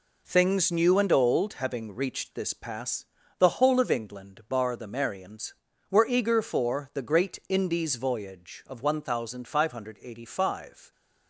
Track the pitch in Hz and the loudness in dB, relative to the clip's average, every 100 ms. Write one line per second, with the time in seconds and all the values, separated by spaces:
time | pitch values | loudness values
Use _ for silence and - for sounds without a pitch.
0 | _ _ - 180 180 196 - 170 170 185 | _ _ 2 4 4 2 0 4 4 4
1 | 202 147 120 143 208 - 131 123 110 101 | 4 4 4 2 0 -4 -4 -4 -6 -4
2 | 135 - - - 104 - 117 110 127 - | -4 -4 -8 -6 -6 -8 -8 -8 -6 -8
3 | - _ _ _ 175 - 262 254 202 131 | -10 _ _ _ 2 6 2 4 2 0
4 | 107 101 98 95 - 131 127 117 104 120 | -2 -12 -14 -20 -4 0 0 -2 -6 -4
5 | 135 98 92 107 - - _ _ _ 196 | -4 -6 -14 -12 -12 -14 _ _ _ 2
6 | 226 254 220 226 - 147 120 135 139 139 | 4 2 2 0 0 0 0 -2 -4 -8
7 | 117 160 190 - _ 190 185 170 160 127 | 2 2 2 -6 _ 0 2 0 -2 -2
8 | 131 117 98 92 87 - - 123 139 151 | -2 -2 -4 -12 -16 -20 -12 -2 0 0
9 | 147 120 117 123 123 147 160 123 104 107 | -2 -4 -4 -8 -2 0 0 -2 -10 -12
10 | 127 113 117 - 190 95 71 - - _ | -12 -12 -10 -2 -2 -2 -10 -20 -20 _
11 | _ _ | _ _